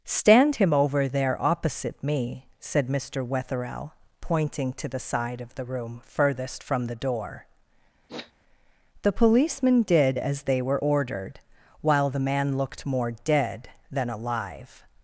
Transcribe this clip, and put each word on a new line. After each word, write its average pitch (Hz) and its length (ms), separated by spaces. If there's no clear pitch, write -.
"Stand 262 500
him 175 180
over 143 340
there 135 320
opposite - 640
me," 131 440
said 131 300
Mister 135 340
Wetherell, 127 720
pointing 147 540
to - 140
the 131 120
side 120 400
of 120 140
the 131 120
room 120 380
furthest 135 600
from 123 220
the 117 100
door. 113 500
The 196 80
policemen 247 720
did 135 360
as 135 260
they 131 180
were 135 180
ordered, 135 640
while 143 300
the 135 100
man 139 380
looked - 280
more 127 280
dead 120 560
than 127 200
alive. 110 760